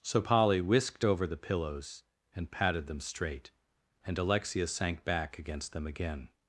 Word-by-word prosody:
So - - +2
Polly 110 -5 +5
whisked 120 +5 +3
over 95 -4 +4
the 85 - -6
pillows, 75 -6 -5 0.3
and 85 -2 -7
patted 85 -6 +1
them 75 -3 -8
straight, - - -6 0.5
and 90 -1 -4
Alexia 95 -1 +1
sank 85 0 -2
back 80 -4 -2
against 75 -1 -7
them 75 -2 -6
again. 75 -4 -6
85 Hz, 155 wpm, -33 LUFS, 75-95 Hz, 0.5 s, Polly